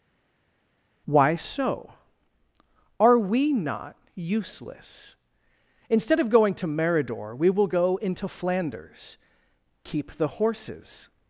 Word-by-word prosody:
"Why 145 Hz, +2 st, +5 dB
so?" 265 Hz, -, -4 dB, 1.1 s
"Are 240 Hz, +3 st, +8 dB
we 245 Hz, +8 st, +1 dB
not 145 Hz, -, -4 dB, 0.2 s
useless?" 190 Hz, +3 st, -7 dB, 0.7 s
"Instead 275 Hz, +9 st, +3 dB
of 235 Hz, -, +1 dB
going 215 Hz, -4 st, +5 dB
to 180 Hz, -, -5 dB
Meridor, 150 Hz, -9 st, -2 dB
we 175 Hz, +6 st, +4 dB
will 200 Hz, +1 st, +2 dB
go 180 Hz, +1 st, +1 dB
into 195 Hz, -1 st, -4 dB
Flanders. 180 Hz, -, -6 dB, 0.7 s
Keep 150 Hz, -2 st, -6 dB
the 155 Hz, -2 st, -1 dB
horses." 220 Hz, +7 st, -5 dB
185 Hz, 100 wpm, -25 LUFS, 155-220 Hz, 1.1 s, Are